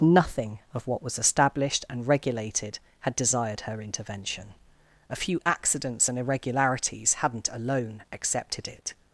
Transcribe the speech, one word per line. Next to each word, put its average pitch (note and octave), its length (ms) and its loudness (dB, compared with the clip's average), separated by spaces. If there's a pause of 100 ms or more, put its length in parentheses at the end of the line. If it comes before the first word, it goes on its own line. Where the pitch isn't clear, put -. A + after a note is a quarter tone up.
Nothing D#3 540 6 (160)
of - 140 -6
what B2 160 -2
was B2 160 -6
established C#3 680 2
and A#2+ 200 -6
regulated A2+ 720 0 (220)
had C3 140 -2
desired A#2 460 0
her A2 180 -6
intervention; G#2 760 -10 (560)
a A#2 40 -4
few F3 300 -2
accidents C3+ 640 2
and B2 100 0
irregularities B2+ 960 0
hadn't A#2 380 -2
alone A#2 580 -4
accepted - 560 -4
it. - 280 -12 (200)